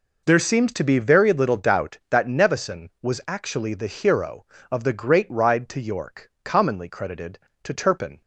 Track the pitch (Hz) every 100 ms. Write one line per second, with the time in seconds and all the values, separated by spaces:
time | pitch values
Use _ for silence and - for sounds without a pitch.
0 | _ _ - 170 - 226 240 - 139 131
1 | 110 165 214 156 127 113 110 95 76 -
2 | _ 120 117 127 202 151 - 87 87 _
3 | 123 123 - 196 - 135 110 101 104 -
4 | 202 135 80 58 _ - _ 123 123 107
5 | 117 170 - 113 113 120 127 143 110 92
6 | 69 - - _ - 185 185 95 87 -
7 | 95 87 85 98 _ _ - 139 - -
8 | 78 71